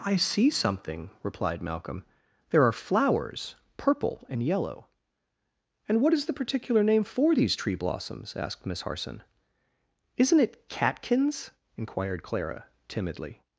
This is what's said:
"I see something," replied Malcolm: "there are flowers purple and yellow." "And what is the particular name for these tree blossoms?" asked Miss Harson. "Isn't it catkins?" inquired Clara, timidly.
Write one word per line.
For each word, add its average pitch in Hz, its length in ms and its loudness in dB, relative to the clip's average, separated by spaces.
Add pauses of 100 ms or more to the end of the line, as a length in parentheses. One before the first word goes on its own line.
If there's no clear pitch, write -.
"I 202 120 2
see 202 340 2
something," 85 640 -2 (100)
replied 90 400 -2
Malcolm: 82 440 -6 (440)
"there 147 160 6
are 117 60 6
flowers 170 840 -2 (220)
purple - 520 0
and 120 120 -4
yellow." 131 460 -2 (1000)
"And 226 140 2
what 302 120 4
is 294 120 0
the - 80 -2
particular 240 500 0
name 214 200 4
for 311 320 2
these 117 200 4
tree 98 200 -2
blossoms?" - 600 -6
asked - 300 -6
Miss 92 160 -4
Harson. 64 440 -8 (960)
"Isn't 262 220 4
it - 300 0
catkins?" - 840 0 (240)
inquired 95 480 -4
Clara, 87 420 -6 (220)
timidly. 80 540 -6 (160)